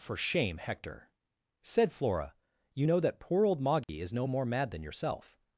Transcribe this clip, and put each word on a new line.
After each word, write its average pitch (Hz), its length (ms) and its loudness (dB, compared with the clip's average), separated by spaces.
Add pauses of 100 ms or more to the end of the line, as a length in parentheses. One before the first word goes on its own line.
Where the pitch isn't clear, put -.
"For 107 160 -6
shame, 98 400 0
Hector," - 540 -10 (500)
said 233 300 4
Flora; 87 420 -2 (400)
"you 139 140 2
know 170 160 4
that - 180 0
poor 190 260 2
old 190 140 2
Moggy 131 400 0
is 90 140 -4
no 123 140 0
more 131 180 0
mad 120 260 -2
than 80 120 -6
yourself." - 540 -6 (200)